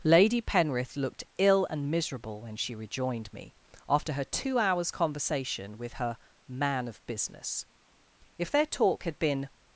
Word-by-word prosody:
Lady 195 +9 +8
Penrith 145 - +1
looked 135 -2 -3
ill 195 0 +6
and 145 -2 -3
miserable 125 -10 -3
when 110 -1 -10
she 120 +3 -2
rejoined 115 0 -4
me, - - -14 0.3
after 150 +2 +2
her 140 0 -1
two 260 - -1
hours' 185 -6 +3
conversation 140 - -1
with 120 +1 -8
her 120 -2 -3 0.3
man 130 -1 -1
of 115 - -12
business. - - -3 0.7
If 175 - -2
their 295 +1 +4
talk 200 -10 +2
had 170 -5 -5
been 140 -3 0
140 Hz, 155 wpm, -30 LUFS, 125-175 Hz, 0.7 s, Lady